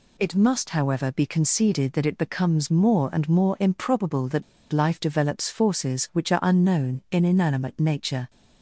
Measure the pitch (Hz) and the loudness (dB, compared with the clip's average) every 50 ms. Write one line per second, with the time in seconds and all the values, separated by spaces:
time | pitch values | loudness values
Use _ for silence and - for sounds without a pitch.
0 | _ _ _ _ 196 180 - 190 208 247 262 240 - - - 160 139 139 135 127 | _ _ _ _ -4 0 2 2 4 4 2 0 -6 -4 -2 0 0 0 0 0
1 | 143 131 131 - 143 - - 165 156 - - - 220 214 190 151 135 131 - 156 | -2 -2 0 -2 -2 0 0 0 0 0 0 0 2 2 2 0 -2 0 -2 -2
2 | 143 151 - - 160 - - - 185 175 160 156 147 - 165 165 190 233 233 175 | -2 -2 -2 -4 -6 -6 -2 -2 0 2 2 0 0 0 2 2 4 4 4 2
3 | 135 - 170 165 151 151 165 180 190 190 190 - 196 190 185 - - - 262 233 | 0 0 -2 -2 0 2 2 2 2 2 0 0 0 0 0 -2 -2 -2 -2 -2
4 | 202 160 147 135 127 131 147 147 - _ _ _ _ _ 151 151 151 160 165 - | -2 -2 -2 -2 -2 -2 -4 -4 -4 _ _ _ _ _ 0 0 0 0 -2 -2
5 | - 160 147 156 147 147 143 - - - - - 220 208 180 - - 131 131 127 | -4 -2 0 0 0 0 -2 -6 -8 -10 -2 0 0 0 0 -2 -4 -4 -4 -4
6 | - - _ 170 160 - 175 175 - 185 185 180 180 190 185 156 131 127 127 131 | -6 -4 _ -4 0 0 -2 0 2 2 4 4 4 4 2 0 0 -2 -4 -6
7 | _ _ - 175 175 175 180 190 180 156 139 131 135 131 - - 156 160 151 139 | _ _ -2 0 2 2 2 2 2 0 0 -2 -4 -6 -4 -2 -2 0 -2 -2
8 | - - 139 127 127 - _ _ _ _ _ _ | -4 -6 -6 -6 -6 -10 _ _ _ _ _ _